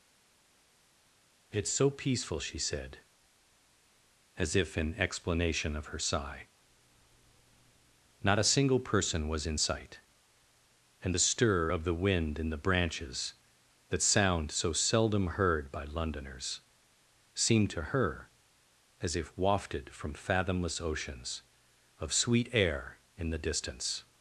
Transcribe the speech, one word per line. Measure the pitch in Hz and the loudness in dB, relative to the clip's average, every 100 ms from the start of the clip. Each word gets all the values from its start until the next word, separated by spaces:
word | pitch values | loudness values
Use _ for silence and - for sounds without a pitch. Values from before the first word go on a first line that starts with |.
| _ _ _ _ _ _ _ _ _ _ _ _ _ _ _ | _ _ _ _ _ _ _ _ _ _ _ _ _ _ _
"It's | 104 - | -4 -2
so | - 139 | 2 2
peaceful," | 139 139 123 - 78 | 2 -2 -2 -2 -6
she | - 76 | -6 -6
said, | - 71 67 - _ _ _ _ _ _ _ _ _ _ _ _ _ - | -4 -4 -8 -14 _ _ _ _ _ _ _ _ _ _ _ _ _ -4
as | 82 | 0
if | 98 82 - | 2 0 -2
in | 78 | -4
explanation | 78 92 - - 82 85 78 80 | -2 -2 -2 -2 0 2 0 -4
of | 76 76 | -6 -8
her | 80 | -6
sigh. | - 80 71 - - _ _ _ _ _ _ _ _ _ _ _ _ _ _ _ _ _ | -4 -4 -6 -14 -18 _ _ _ _ _ _ _ _ _ _ _ _ _ _ _ _ _
Not | 98 104 | 2 4
a | 104 | 4
single | 139 139 127 | 4 4 2
person | 127 104 - 82 76 | 4 2 2 -2 -2
was | 78 80 | -2 -2
in | |
sight, | 78 - 69 - - _ _ _ _ _ _ _ _ _ _ | -2 -2 -2 -8 -20 _ _ _ _ _ _ _ _ _ _
and | 95 | -2
the | 90 | 2
stir | - - 117 92 80 | 2 4 4 4 2
of | 85 | 0
the | 85 85 | 0 2
wind | 98 92 78 76 | 2 2 0 -2
in | 80 | -4
the | 76 | -2
branches, | 95 90 87 - 65 62 - - _ _ _ _ _ | 2 2 2 -2 -8 -8 -8 -12 _ _ _ _ _
that | - | 0
sound | - 110 98 87 76 | 2 4 4 2 0
so | - 90 | -2 -2
seldom | 80 - 113 113 104 90 | 0 2 2 4 2 0
heard | 85 95 80 69 | 2 2 2 -2
by | 76 | -10
Londoners, | 73 78 80 73 67 65 - - _ _ _ _ _ _ _ | -6 -4 -2 -4 -10 -10 -10 -10 _ _ _ _ _ _ _
seemed | - - 113 101 | -2 4 4 4
to | - 76 | -2 -2
her | 135 98 65 - _ _ _ _ _ _ _ | 0 0 -2 -16 _ _ _ _ _ _ _
as | 90 82 | -4 -4
if | 78 - | -4 0
wafted | 92 101 - 76 71 | 2 2 0 -8 -8
from | - 73 | -10 -10
fathomless | 71 - 92 90 90 85 - | -6 0 2 2 0 -2 -2
oceans | 82 78 - 67 - - _ _ _ _ _ _ | -4 -4 -6 -10 -10 -12 _ _ _ _ _ _
of | 80 | -2
sweet | - - 120 120 | 0 4 2 4
air | 120 90 71 - - _ - | 4 4 2 -8 -18 _ -8
in | 82 | -4
the | 80 | -2
distance. | 78 76 - 65 - - - _ | -2 -4 -6 -8 -8 -8 -12 _